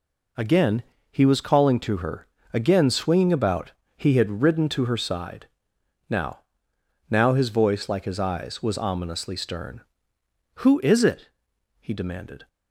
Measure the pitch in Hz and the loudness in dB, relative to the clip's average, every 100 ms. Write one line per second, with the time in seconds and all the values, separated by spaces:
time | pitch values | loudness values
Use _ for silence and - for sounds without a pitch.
0 | _ _ _ - 113 175 139 110 - _ | _ _ _ -8 0 2 2 0 -6 _
1 | _ - 135 135 - 147 143 120 - 98 | _ 2 4 4 2 4 4 2 -2 -4
2 | 82 87 _ _ _ 117 113 190 139 - | -6 -10 _ _ _ -2 2 4 4 2
3 | - 175 180 160 104 87 - _ _ _ | 0 2 2 2 0 -2 -6 _ _ _
4 | 151 127 104 101 147 160 156 - 120 117 | 2 2 2 2 0 2 -2 -2 -2 -4
5 | - 87 85 - - _ _ _ _ _ | -4 -6 -8 -16 -20 _ _ _ _ _
6 | _ 107 71 - _ _ _ _ _ _ | _ -4 -4 -10 _ _ _ _ _ _
7 | _ 110 120 131 123 110 107 101 - 98 | _ 2 4 2 0 2 2 0 -4 -6
8 | 101 92 95 87 - - 117 101 104 90 | -6 -4 -4 -4 -8 -6 -6 -4 -4 -4
9 | 85 82 - 92 - 85 71 117 _ _ | -6 -10 -10 -12 -10 -10 -12 -16 _ _
10 | _ _ _ _ _ - 262 277 135 233 | _ _ _ _ _ 0 2 2 2 2
11 | 208 - _ _ _ _ _ _ - 101 | 2 -2 _ _ _ _ _ _ -10 -8
12 | 92 90 85 71 - _ _ | -6 -10 -14 -20 -20 _ _